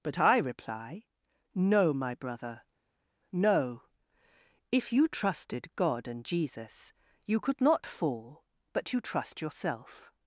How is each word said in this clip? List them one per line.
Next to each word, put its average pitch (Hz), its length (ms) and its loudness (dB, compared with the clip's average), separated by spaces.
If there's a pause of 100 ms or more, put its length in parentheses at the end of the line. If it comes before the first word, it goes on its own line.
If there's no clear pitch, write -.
But 156 140 -4
I 185 200 6
reply, 123 680 -6 (480)
"No, 190 400 4
my 131 220 -2
brother; 120 480 -10 (680)
no; 175 520 2 (880)
if 247 220 0
you 294 140 6
trusted - 680 -4
God 127 320 0
and 120 160 -6
Jesus, 147 720 -4 (320)
you 220 140 0
could - 200 -2
not 285 260 4
fall, 127 580 -4 (280)
but 208 220 -4
you 247 80 0
trust - 400 -6
yourself." - 680 -8 (140)